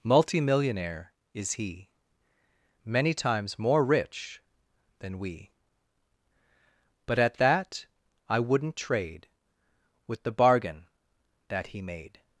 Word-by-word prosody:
Multimillionaire 135 - +2 0.2
is 100 -2 -3
he, 95 -3 -9 0.9
Many 125 +8 +1
times 105 -9 -2
more 140 +7 +3
rich 150 +4 -1 0.6
than 95 -1 -10
we; 90 -4 -10 1.5
But 120 0 0
at 120 -1 +3
that 170 +9 +2 0.4
I 110 +1 +1
wouldn't 135 +6 0
trade 80 -3 -4 0.8
With 115 -1 -8
the 120 - -3
bargain 115 -9 +3 0.6
that - - -4
he 105 - -12
made. 85 -3 -13
115 Hz, 100 wpm, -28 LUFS, 95-135 Hz, 1.5 s, more